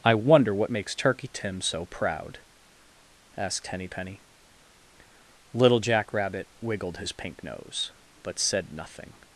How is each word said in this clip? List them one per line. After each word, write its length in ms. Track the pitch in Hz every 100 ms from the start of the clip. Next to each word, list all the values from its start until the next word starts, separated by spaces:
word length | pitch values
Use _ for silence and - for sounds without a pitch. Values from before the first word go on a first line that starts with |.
"I 120 | 117
wonder 380 | 113 120 156 110
what 180 | 101 107
makes 260 | 113 - -
Turkey 340 | 139 123 -
Tim 300 | - 101 95
so 240 | - 82 87
proud?" 540 | - 98 78 - - - _ _ _ - - - - _ -
asked 300 | 95 - -
Henny 200 | 92 92
Penny. 340 | - 92 101 - _ _ _ _ _ - - - - - _ _
Little 260 | 117 123 120
Jack 340 | 113 110 101
Rabbit 340 | 107 98 95 95 -
wiggled 360 | 113 104 92 85
his 140 | 98
pink 320 | - 90 71
nose, 480 | 69 - - - - - - -
but 160 | 95 -
said 340 | - 98 76
nothing. 400 | 76 80 - - - -